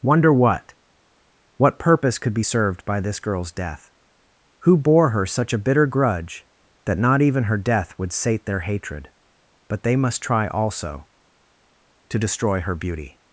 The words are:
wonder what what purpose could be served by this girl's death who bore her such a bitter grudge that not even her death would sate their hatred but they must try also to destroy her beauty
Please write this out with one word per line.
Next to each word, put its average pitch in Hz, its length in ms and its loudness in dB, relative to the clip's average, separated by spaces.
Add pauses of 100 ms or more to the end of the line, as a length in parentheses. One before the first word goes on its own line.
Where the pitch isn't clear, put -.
wonder 151 320 4
what 123 400 2 (840)
what 135 220 4
purpose 151 380 2
could 113 160 -4
be 110 100 -2
served 104 440 -2
by 101 160 -2
this 101 180 -6
girl's 90 320 -4
death 82 400 -8 (680)
who 175 180 4
bore 151 340 4
her 101 160 0
such - 260 -4
a 117 60 -2
bitter 135 280 2
grudge 117 600 -2 (380)
that 90 140 -2
not 127 220 2
even 135 240 2
her 104 120 0
death 101 420 -2
would 92 140 -4
sate - 320 -4
their 98 160 -4
hatred 82 480 -8 (580)
but - 160 -6
they 120 140 2
must 131 260 -2
try 110 240 0
also 85 640 -6 (1000)
to 117 100 -4
destroy 104 420 -2
her 87 140 -4
beauty 80 440 -8 (140)